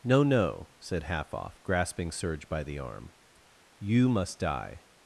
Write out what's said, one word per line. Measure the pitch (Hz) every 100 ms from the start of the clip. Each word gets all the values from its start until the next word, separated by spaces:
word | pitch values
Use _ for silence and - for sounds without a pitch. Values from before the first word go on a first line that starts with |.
"No, | 120 135
no," | 143 127 87 50 - -
said | - 87
Halfoff, | 80 82 76 - 50 -
grasping | - 90 87 - 85
Serge | - 90 78 -
by | 80
the | 71 71
arm. | 64 50 58 - _ - _ _ _ _
"You | 101 117 127
must | 110 90 -
die!" | 85 67 50 - _ _